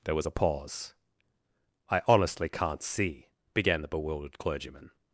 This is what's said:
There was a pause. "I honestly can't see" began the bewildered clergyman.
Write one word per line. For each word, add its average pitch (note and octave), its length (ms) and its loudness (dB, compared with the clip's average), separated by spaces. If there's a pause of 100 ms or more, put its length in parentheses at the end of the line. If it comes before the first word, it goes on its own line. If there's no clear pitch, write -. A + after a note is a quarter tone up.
There D#2+ 120 0
was D#2 100 0
a D#2+ 60 -2
pause. C#2+ 640 -2 (960)
"I F#2 180 2
honestly F#2+ 400 4
can't D#2 340 -2
see" - 460 -4 (260)
began F2+ 300 2
the D2+ 60 -8
bewildered D#2 520 -6
clergyman. - 540 -6 (220)